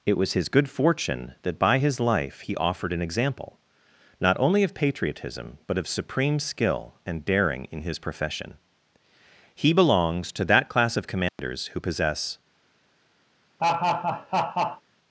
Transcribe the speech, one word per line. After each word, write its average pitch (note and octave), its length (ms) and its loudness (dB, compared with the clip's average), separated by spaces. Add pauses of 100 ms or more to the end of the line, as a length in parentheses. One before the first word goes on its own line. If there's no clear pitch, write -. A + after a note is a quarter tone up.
It G2+ 120 2
was F#2 160 0
his F2 160 0
good C#3 200 4
fortune C#2 720 -2
that E2+ 160 -4
by G#2+ 180 4
his C3+ 240 0
life G2+ 420 0
he G2 140 -6
offered F2 380 -2
an E2+ 80 -2
example, A2 580 -4 (600)
not F#2 180 4
only F#3 240 4
of F#3 120 -2
patriotism, C2 920 -4
but F2+ 100 0
of F2+ 100 -2
supreme C#3+ 520 -2
skill C#2+ 560 -2 (100)
and E2 200 -6
daring F2+ 460 2
in D#2 120 -10
his D#2+ 160 -6
profession. - 560 -6 (960)
He D#3 200 2
belongs F2+ 600 4
to G2 120 -2
that G#2+ 240 4
class A#2+ 260 2
of G2+ 120 -2
commanders F2 600 -4
who - 140 -8
possess D#2+ 580 -4 (2750)